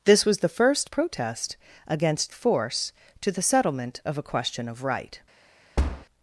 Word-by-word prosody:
This 205 0 +9
was 210 -2 +4
the 175 - +2
first 260 - +3
protest 120 - -3 0.3
against 155 -1 0
force 240 -2 0 0.3
to 205 - 0
the 190 0 -5
settlement 145 - +2
of 155 -1 -4
a 150 - -4
question 120 0 -3
of 115 +3 -11
right." 130 -3 -4
160 Hz, 145 wpm, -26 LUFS, 125-210 Hz, 0.3 s, This